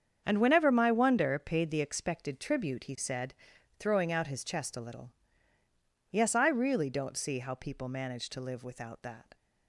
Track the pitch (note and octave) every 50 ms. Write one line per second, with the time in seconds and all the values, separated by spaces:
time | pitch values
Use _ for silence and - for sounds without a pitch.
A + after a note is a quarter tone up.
0 | _ _ _ _ _ F#3+ G#3 G3+ A3+ B3+ D4+ E4+ D#4 C#4+ B3 A#3 A#3 A#3 A3+ A3
1 | B3 C4 B3+ A3 D3+ C3+ C#3 D#3 _ - E3+ D#3+ E3 D#3 D#3 D3+ D3 - - -
2 | _ F3+ E3 - - D3 C#3 - - - D4 C#4+ G#3+ C#3+ B2+ A2+ - - C3+ -
3 | - - C3 B2 B2+ C3 - _ - - - - _ _ _ _ - G#3 G#3+ G3
4 | F3 E3 E3 E3 D#3+ C#3 C#3 A#2+ - - - D#3+ C3 - - B2 A#2 A#2 A#2 A#2+
5 | B2+ A#2+ _ _ _ _ _ _ _ _ _ _ _ _ _ _ _ _ _ _
6 | _ _ - G#3 A3+ G#3 - A#3 C4 D#4+ D4+ A#3 B3 C#4 C4+ G3+ D3+ C3+ B2 C#3+
7 | C3+ - - - - D3 C#3 B2 B2 C3+ C3 - - C#3+ C3+ - C3 B2+ C3 C3
8 | C3 B2+ B2 A#2+ - - - C3 B2+ C3 B2+ A#2+ B2 B2 B2 - A#2+ A2+ - _
9 | - B2 A2+ A2+ B2 _ - _ _ _ _ _ _